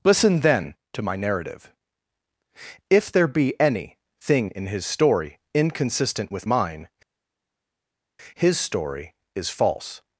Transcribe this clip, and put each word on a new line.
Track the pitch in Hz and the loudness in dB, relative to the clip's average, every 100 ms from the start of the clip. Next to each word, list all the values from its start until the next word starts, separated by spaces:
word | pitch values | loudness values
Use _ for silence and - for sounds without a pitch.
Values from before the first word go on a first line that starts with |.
Listen | 190 196 214 170 | 4 4 4 4
then | 151 120 73 - _ | 2 2 -2 -16 _
to | - | -8
my | 101 | -6
narrative. | 95 101 95 78 - - _ _ _ _ _ _ _ _ _ - - _ | -4 -4 -4 -6 -14 -20 _ _ _ _ _ _ _ _ _ -20 -20 _
If | 196 - | 2 4
there | 185 165 | 0 2
be | 156 135 - | 2 0 2
any | 151 107 76 _ _ _ | 2 2 -6 _ _ _
thing | - 143 101 | 0 0 0
in | 95 95 | -6 -8
his | 101 | -8
story | - - 151 98 76 _ _ | -8 2 2 2 -2 _ _
inconsistent | 147 160 - 127 - 135 - 101 | -2 -2 -2 -4 -2 -4 -4 -8
with | 98 | -6
mine, | 110 123 87 80 - _ _ _ _ _ _ _ _ _ _ _ _ _ - | -2 -2 -2 -8 -18 _ _ _ _ _ _ _ _ _ _ _ _ _ -20
his | - 170 170 | 0 0 0
story | - 95 73 69 73 _ _ | -4 -4 -4 -8 -12 _ _
is | 98 85 | -8 -8
false." | - 104 - - - _ | 0 0 0 -10 -18 _